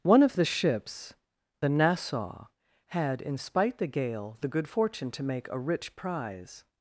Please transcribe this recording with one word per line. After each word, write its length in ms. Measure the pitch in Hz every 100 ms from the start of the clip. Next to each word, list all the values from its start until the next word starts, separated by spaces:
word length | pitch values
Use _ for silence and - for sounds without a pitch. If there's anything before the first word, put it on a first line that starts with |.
One 200 | 165 240
of 100 | 277
the 120 | -
ships, 680 | 165 - 165 110 - - - - _ _ _ _
the 100 | 143
"Nassau," 800 | 147 156 180 - 127 90 - 107 _ _ _ _
had, 340 | 175 147 131
in 160 | - 139
spite 440 | - 180 220 254
the 80 | 165
gale, 500 | 139 127 110 104 110
the 80 | 139
good 180 | 156
fortune 480 | 151 - 220 - 127
to 100 | -
make 260 | 135 127 -
a 100 | 131
rich 360 | 131 165 -
prize. 680 | - 185 170 113 92 90 - _ _